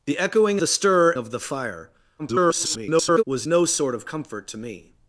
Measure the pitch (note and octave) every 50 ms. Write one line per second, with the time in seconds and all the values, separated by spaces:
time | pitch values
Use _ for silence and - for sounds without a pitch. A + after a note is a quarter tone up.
0 | _ - C#3+ - F#3 G3 - A3 G#3+ G#3 G3+ G3 E3+ - - - - G3+ F#3+ F3+
1 | E3+ E3+ E3 B2+ A#2 A2 A#2+ A2+ - - D3 C3+ B2+ A2+ F2+ E2 E2 _ _ _
2 | _ _ _ - D#3 C#3 E3+ F#3 F3+ E3+ D#3+ - - - - A2+ A2 G#2 D#3+ E3
3 | - - E3+ D#3+ D3 C3+ C3+ B2 A2+ D3+ E3+ F3 F3 E3 - - D3+ C3 A#2+ A2
4 | - - - D#3 C#3+ - A2 G#2 G2+ - - G#2+ A2+ A#2+ G#2 E2+ D#2+ _ _ _
5 | _